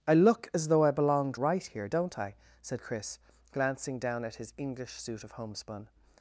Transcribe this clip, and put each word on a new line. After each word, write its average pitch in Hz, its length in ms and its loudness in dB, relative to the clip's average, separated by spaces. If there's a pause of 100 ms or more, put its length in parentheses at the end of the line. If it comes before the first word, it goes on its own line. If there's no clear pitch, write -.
"I 156 60 6
look 196 400 6
as 160 140 -2
though 156 160 6
I 147 80 6
belonged 143 480 2
right 156 280 0
here, 104 240 -8
don't 170 320 -2
I?" 101 160 -6 (260)
said - 220 -8
Chris, - 360 -8 (340)
glancing 135 460 -2
down 120 260 -4
at 113 100 -8
his - 220 -12
English 127 360 -8
suit 113 320 -10
of 107 80 -18
homespun. 107 560 -12 (320)